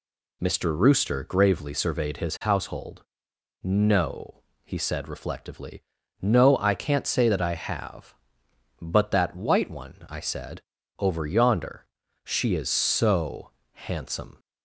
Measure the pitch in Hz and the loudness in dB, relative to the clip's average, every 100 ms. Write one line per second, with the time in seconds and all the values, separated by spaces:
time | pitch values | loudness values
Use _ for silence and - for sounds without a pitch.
0 | _ _ _ _ 87 - 85 78 117 135 | _ _ _ _ -2 0 0 4 6 6
1 | - 67 - 92 101 82 73 73 - 78 | 0 -4 0 4 4 4 -2 -2 -2 0
2 | 76 76 85 - 107 101 - - - - | -4 -2 -6 -4 0 0 0 -8 -8 -14
3 | _ _ _ _ _ _ 95 98 107 98 | _ _ _ _ _ _ -2 2 4 2
4 | 76 - - _ _ _ _ 90 - 73 | 0 -6 -12 _ _ _ _ -6 -4 -4
5 | 76 76 85 71 - 78 67 - _ _ | -6 -8 -6 -6 -10 -12 -12 -14 _ _
6 | _ _ 98 120 131 139 104 104 - 143 | _ _ 2 6 6 6 2 0 0 -2
7 | - - 120 95 87 85 - 78 - - | 0 2 2 2 0 -4 -6 -8 -8 -14
8 | - _ _ _ _ _ _ _ 82 104 | -20 _ _ _ _ _ _ _ 0 2
9 | 104 95 87 90 113 196 190 78 67 - | 4 0 0 -4 0 0 -2 -8 -12 -16
10 | 64 76 - 67 65 87 _ _ _ - | -12 -10 -8 -8 -8 -12 _ _ _ -2
11 | 98 82 76 95 123 98 - - _ _ | -2 0 0 4 4 2 -2 -12 _ _
12 | _ _ - - 120 85 65 - - - | _ _ -8 -4 0 -2 -2 -2 -2 2
13 | 110 92 78 57 - _ _ - - 85 | 2 2 0 -8 -14 _ _ -16 -6 -6
14 | 67 - 62 50 _ _ | -6 -10 -10 -16 _ _